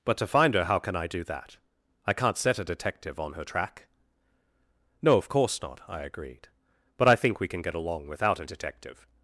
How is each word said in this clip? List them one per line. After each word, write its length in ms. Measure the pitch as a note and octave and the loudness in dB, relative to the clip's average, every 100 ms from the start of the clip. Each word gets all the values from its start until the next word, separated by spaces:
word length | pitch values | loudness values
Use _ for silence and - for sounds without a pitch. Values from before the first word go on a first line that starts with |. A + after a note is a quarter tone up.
"But 140 | - A2 | -2 -2
to 100 | G#2+ | 2
find 260 | C#3 D#3 | 4 4
her 100 | G2+ | 4
how 140 | F2 F#2+ | 2 0
can 160 | - | 0
I 120 | F2+ E2+ | -4 -4
do 160 | F2+ | -6
that? 320 | E2 D2 - - _ _ _ _ | -6 -8 -10 -20 _ _ _ _
I 80 | - | -4
can't 240 | - B2 - | 0 0 2
set 220 | B2+ B2 | 0 0
a 60 | |
detective 540 | F2+ E2+ G#2 - - D2 | -4 -4 -6 -6 -10 -6
on 140 | D2+ | -8
her 100 | D2 | -8
track." 460 | D#2 F2+ F#2+ - _ _ _ _ _ _ _ _ _ _ _ _ | -6 -4 -4 -8 _ _ _ _ _ _ _ _ _ _ _ _
"No, 160 | D3+ A2+ | 4 4
of 100 | - | 4
course 340 | C#3 A#2+ - | 0 0 -2
not," 200 | D2 C2 - | -8 -14 -12
I 140 | E2+ | -10
agreed; 460 | D2 - C#2 B1+ - _ _ _ _ - | -10 -10 -12 -14 -20 _ _ _ _ 4
"but 100 | B2 | 6
I 80 | A#2 | 6
think 240 | B2+ G2 | 4 0
we 80 | F#2 | -4
can 140 | F2+ | -4
get 120 | E2+ | -4
along 340 | E2 E2 E2 C#2+ | -4 -4 -6 -8
without 320 | D2+ G#2+ F2 | -2 0 0
a 60 | D2+ | -6
detective." 600 | D#2+ D2 - - - _ _ | -10 -10 -10 -18 -18 _ _